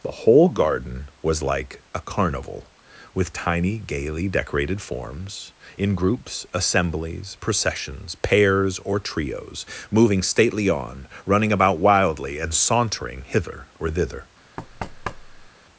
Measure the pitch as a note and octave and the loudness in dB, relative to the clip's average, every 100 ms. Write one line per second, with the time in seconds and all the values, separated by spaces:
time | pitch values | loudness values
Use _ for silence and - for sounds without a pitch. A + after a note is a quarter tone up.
0 | - - - C3 F3 G#2 D#2 C2 B1 B1+ | -8 0 6 8 8 4 0 0 -6 -10
1 | C#2+ _ D#2+ D#2 C#2 C#2 C2 - _ F2+ | -12 _ -2 0 -2 -4 -6 -14 _ -10
2 | - - F2+ C2+ G1+ G1+ - _ _ - | -6 -2 -2 -2 -8 -12 -16 _ _ -20
3 | - F#2 F2+ - F2 E2+ F2+ A2+ F#2+ D2 | -8 -4 -2 -2 -2 0 0 -2 -6 -6
4 | D2 D#2 G2 D2+ B1 D2 C#2+ G2+ - B1 | -4 -4 -2 -2 -2 -2 -2 -4 -6 -8
5 | A#1 C#2 G2 - - _ - - G2 F#2+ | -8 -10 -12 -12 -16 _ -18 -2 0 2
6 | F#2 B2+ - - - - - F#2+ F2 D#2 | 2 0 -4 -12 -6 -4 0 2 0 -2
7 | E2 E2+ F#2 - - G#2+ - - - C2+ | -6 -8 -12 -8 -4 -2 -2 -4 -10 -10
8 | - - - G2+ G2+ G2 G2 F#2 G2 G2+ | -12 -8 2 6 6 4 2 -2 -4 -4
9 | - - C#2+ G#1+ - - - - - G#2+ | -4 -4 -4 -6 -10 -14 -14 -14 0 6
10 | A#2 G2 - - A2+ A2 G2 D2+ A#1+ C#2 | 6 6 2 4 2 4 2 0 -4 -10
11 | C2 - - G2+ G#2+ G2+ F#2+ E2 G2 G2 | -14 -12 2 4 4 4 4 6 6 6
12 | F#2+ D2+ C#2 C#2+ D#2+ D#2+ - A#2+ A#2 - | 4 0 -6 -6 -2 0 2 2 2 -4
13 | A#1+ B1+ B1+ A2+ E2 - - - D#2+ D#2+ | -8 -10 -2 -2 -2 -12 -18 -8 -4 -2
14 | D2+ A1+ - _ - - - - - - | -2 -4 -16 _ -16 -16 -16 -12 -12 -10
15 | - - - - - - - | -12 -12 -16 -18 -20 -20 -20